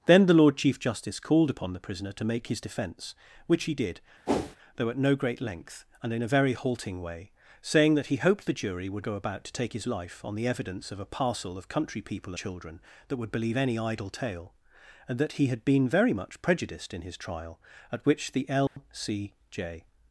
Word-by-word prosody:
Then 180 +4 +12
the 180 - +8
Lord 150 -4 +9
Chief 140 -2 +3
Justice 105 -6 -3
called 155 -2 +5
upon 95 -6 -7
the 90 - -9
prisoner 100 0 -8
to 105 +2 -5
make 115 +1 -2
his - - -3
defence; - - -7 0.3
which 170 0 +3
he 155 - -1
did, 85 - -3 0.7
though 115 - 0
at 120 - -5
no 140 +1 +5
great 130 -3 -2
length, 110 -10 -9 0.2
and 120 - -4
in 115 +1 -1
a 120 - -1
very 135 0 +5
halting 115 -6 -4
way, 85 -1 -10 0.3
saying 155 -1 +6
that 145 -3 +2
he 140 - +1
hoped 190 +7 +3
the 165 - +1
jury 95 -4 -5
would 105 +1 -7
go 110 - -4
about 100 - -6
to - - -11
take - - -3
his - - -7
life - - -6
on 105 - -6
the 115 +3 -2
evidence 100 -6 -4
of 100 - -10
a 100 - -8
parcel 105 -5 -3
of 95 0 -14
country 150 -7 -2
people 95 -3 -9
children 85 -3 -9 0.3
that 140 - -3
would 115 -4 -7
believe 115 +1 -1
any 130 -4 +2
idle 110 -3 -3
tale; 90 -10 -7 0.5
and 125 - -3
that 150 0 +1
he 140 -3 +3
had 125 -4 -4
been 135 -2 +5
very - - +5
much - - -7
prejudiced - - -1
in 85 - -8
his 90 -2 -10
trial; 80 -2 -9 0.3
at - - -7
which 145 - +3
the 130 +1 -2
L 135 0 0
C 100 -2 -5 0.2
J. 85 -1 -8
115 Hz, 220 wpm, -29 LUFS, 95-140 Hz, 0.7 s, Then